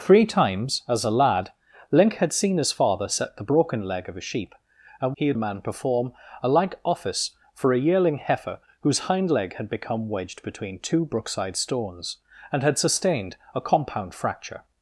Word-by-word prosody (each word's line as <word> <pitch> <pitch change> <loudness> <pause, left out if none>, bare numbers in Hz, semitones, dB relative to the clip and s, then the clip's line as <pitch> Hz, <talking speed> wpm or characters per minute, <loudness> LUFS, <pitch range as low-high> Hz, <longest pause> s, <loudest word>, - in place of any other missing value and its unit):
Three 205 +4 +9
times 115 - +1
as 120 -3 +1
a 110 - +1
lad 115 - +3 0.4
Link 185 +9 +7
had 175 -6 0
seen 195 -4 +2
his 145 -5 +3
father - - +1
set - - -2
the - - -9
broken 140 -3 +2
leg 95 -1 -5
of - - -12
a - - -10
sheep, - - -6 0.4
and 130 +1 -1
he 145 +1 0
had 140 - +1
man 105 -3 -3
perform 125 +1 -2 0.3
a 125 - 0
like 170 +7 +4
office 175 0 -1 0.2
for 130 - +2
a 125 - +4
yearling 165 +1 +3
heifer - - -2 0.2
whose 145 -2 +2
hind 185 -1 +1
leg 95 - 0
had 110 - -7
become 110 -1 -4
wedged 95 -3 -6
between 100 -4 -9
two 165 0 0
brookside 110 -7 -4
stones 100 -11 -3 0.3
and 145 -1 -1
had 150 -1 +3
sustained 165 - +1 0.2
a - - -2
compound - - -1
fracture. - - -6
130 Hz, 180 wpm, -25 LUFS, 105-165 Hz, 0.4 s, Three